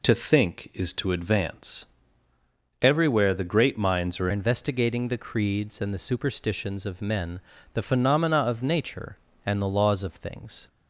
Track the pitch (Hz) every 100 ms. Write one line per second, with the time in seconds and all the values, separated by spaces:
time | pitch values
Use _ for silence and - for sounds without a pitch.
0 | - 110 - 147 92 - - - 92 -
1 | 92 90 82 104 80 - - - - _
2 | _ _ _ _ _ _ _ _ 127 147
3 | 160 113 98 92 87 104 127 - 98 90
4 | 87 - 92 101 101 120 - 123 117 120
5 | 123 120 - 117 104 101 104 - 101 98
6 | - 123 139 - - 98 101 98 98 90
7 | 104 107 85 87 _ - - - - 127
8 | 127 151 165 156 120 117 127 165 - -
9 | - - _ _ - 101 98 98 104 98
10 | 95 - - - 110 - - _